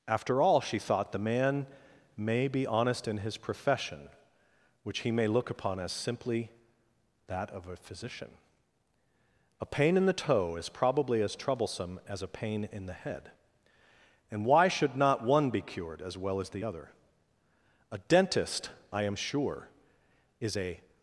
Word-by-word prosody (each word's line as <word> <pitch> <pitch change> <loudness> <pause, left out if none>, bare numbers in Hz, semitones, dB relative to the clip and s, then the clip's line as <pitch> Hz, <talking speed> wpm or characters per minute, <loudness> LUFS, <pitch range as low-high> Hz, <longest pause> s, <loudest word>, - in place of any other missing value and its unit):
After - - +1
all, - - +7
she - - -2
thought, - - 0
the - - -4
man 130 +6 +1 0.5
may 115 +5 +1
be 135 -1 -1
honest 115 +2 +1
in 105 -2 -2
his 110 +1 -5
profession, 110 - -2 0.7
which - - -4
he 120 - -2
may 115 -1 +2
look 120 +4 +1
upon 95 -1 -4
as 90 -2 -5
simply 120 -1 -3 0.8
that 95 -1 -5
of 95 -2 -12
a 90 - -10
physician. - - -12 1.3
A - - -6
pain 155 +5 +4
in 190 0 +5
the 190 - +5
toe 85 - +1
is 85 0 -6
probably 125 - +2
as 100 - -1
troublesome 90 0 -3
as 100 -1 -8
a - - -6
pain 105 +2 -5
in 100 -4 -11
the 90 - -9
head; - - -10 1.0
and 105 -1 -4
why 150 +9 +8
should 150 -7 +1
not 135 -3 +4
one 140 +2 +5
be 100 - 0
cured 80 -6 -10
as 90 0 -9
well 95 +1 -3
as 95 0 -5
the - - -7
other? - - -8 1.0
A 105 - -7
dentist, 180 - +3 0.2
I 100 +1 0
am 100 0 -1
sure, 140 +7 -3 0.7
is 110 -3 -3
a 90 -4 -5
110 Hz, 165 wpm, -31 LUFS, 95-130 Hz, 1.3 s, why